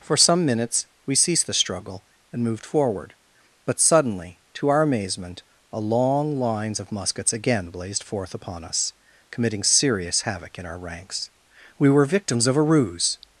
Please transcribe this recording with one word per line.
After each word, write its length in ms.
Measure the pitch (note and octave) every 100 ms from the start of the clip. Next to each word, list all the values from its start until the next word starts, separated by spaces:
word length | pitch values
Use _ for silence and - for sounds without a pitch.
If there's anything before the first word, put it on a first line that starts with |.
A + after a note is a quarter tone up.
For 160 | - D3+
some 300 | - F3+ D#3+
minutes 400 | A2+ A#2 - - _
we 80 | -
ceased 320 | C3+ - E3
the 80 | -
struggle 520 | - - F#2 G2+ F#2+ _ _ _
and 100 | A#2+
moved 220 | A#2 A2
forward, 480 | - D#3 C3+ F#2+ - - _ _ _ _
but 140 | - -
suddenly, 640 | - E3 C3+ F#2+ E2+ - _
to 120 | - C#3+
our 140 | C#3+
amazement, 640 | D#3 A#2+ F#2+ - F2+ F2 _ _ _
a 80 | A2
long 600 | G#2+ A2+ B2+ C#3 D3+ C#3
lines 400 | A#2+ A2 A2 G#2
of 120 | G2+
muskets 400 | G#2 F#2+ - F#2+
again 380 | A2+ C3 A2+ F2
blazed 340 | F2 F#2 G2+
forth 300 | - G#2 F#2
upon 300 | F#2 - E2+
us, 300 | E2+ - - _ _ _ _
committing 340 | - A#2 G#2
serious 580 | - - C#3+ G#2 F2 -
havoc 360 | A#2 F#2 - -
in 80 |
our 140 | F2+ F2
ranks. 500 | F2 E2+ F#2 - - _ _ - - _
We 120 | C#3+
were 160 | C#3+
victims 420 | C#3 G3 - A#2+ B2
of 100 | C3+
a 60 |
ruse! 560 | D3+ D#3 G#2+ F2 - - - _